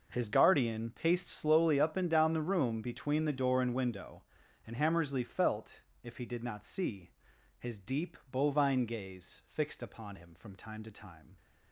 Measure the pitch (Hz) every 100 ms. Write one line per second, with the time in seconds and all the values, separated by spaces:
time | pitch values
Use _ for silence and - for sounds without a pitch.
0 | _ 123 110 135 165 170 117 113 117 -
1 | 165 180 - - 151 156 165 139 160 185
2 | 180 156 160 160 156 190 123 113 107 -
3 | - 151 156 131 127 127 127 123 127 98
4 | 69 87 _ _ _ _ - 113 156 170
5 | 143 135 123 - 175 107 - - _ _
6 | 120 - 117 120 120 107 - - 170 98
7 | 85 _ _ _ _ _ 123 107 95 135
8 | 170 - - 131 147 143 139 131 117 117
9 | 95 92 - - _ - 147 - 107 -
10 | 104 95 85 85 104 95 110 110 110 101
11 | 98 82 80 95 _ _ _